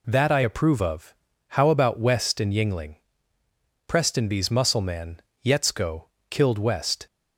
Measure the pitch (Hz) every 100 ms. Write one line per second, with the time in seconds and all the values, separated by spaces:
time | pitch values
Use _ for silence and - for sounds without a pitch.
0 | - 131 151 143 117 - 156 131 87 78
1 | - _ _ _ _ - 147 143 127 113
2 | 117 123 - - 104 104 107 90 76 78
3 | _ _ _ _ _ _ _ _ - 170
4 | 151 - 107 101 92 117 123 117 95 85
5 | 82 82 _ _ 120 147 - - 87 80
6 | - _ _ - 139 104 110 92 - -
7 | - _ _